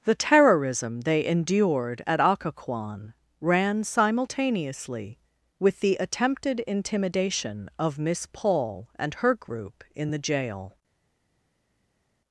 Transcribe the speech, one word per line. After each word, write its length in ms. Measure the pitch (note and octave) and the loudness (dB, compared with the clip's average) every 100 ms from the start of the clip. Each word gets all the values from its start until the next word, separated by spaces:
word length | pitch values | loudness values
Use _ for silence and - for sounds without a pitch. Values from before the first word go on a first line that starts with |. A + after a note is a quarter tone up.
The 120 | - | 0
terrorism 840 | A3 - D4+ C#4+ E3+ C3+ B2 A#2 A#2 | 0 6 8 8 6 2 -2 -4 -4
they 220 | B2+ D#3 | 0 2
endured 760 | - E3+ D#3+ G3 G3+ C#3 A#2+ A#2+ - | 2 0 2 2 4 2 -2 -6 -2
at 120 | D#3+ | 4
Occoquan 920 | D#3 G3 E3+ - - A#2 G#2+ G#2 G#2+ - _ _ | 4 2 -4 -8 -6 -6 -6 -10 -14 -20 _ _
ran 440 | D#3 F3+ G3 G#3+ | 2 2 2 -2
simultaneously 1400 | G#3+ - G#3+ A3+ C4 - C4+ A3 C#3 C3+ - A#2+ G#2 - _ _ _ _ | -2 2 2 2 -2 -2 -2 -2 -4 -8 -8 -8 -8 -14 _ _ _ _
with 200 | G3 - | 0 2
the 160 | G3+ - | 0 0
attempted 600 | F#3 - B3+ C4+ C#4 A#3+ | -2 0 -2 0 -2 -4
intimidation 1080 | A3+ G3+ F#3+ G#3 F#3+ F#3 F#3+ - A2+ G#2 G2 - | -2 -4 -2 -2 -2 -2 -2 -4 -6 -10 -12 -4
of 220 | D#3+ C#3+ | -4 -2
Miss 280 | D#3 E3+ - | -2 -2 -6
Paul 640 | - G#3+ E3+ A2+ F#2+ A#2 | -2 0 2 0 -6 -14
and 180 | - D3 | -8 -8
her 220 | - A#3+ | 0 0
group 480 | A#3+ - A#2 G2+ _ - | 0 -6 -10 -10 _ -18
in 160 | - D3+ | -8 -6
the 80 | D3+ | -4
jail. 600 | C#3+ C#3+ B2+ G2 G2 _ _ _ _ _ _ _ _ _ _ _ _ _ _ _ _ | -2 -2 -2 -6 -12 _ _ _ _ _ _ _ _ _ _ _ _ _ _ _ _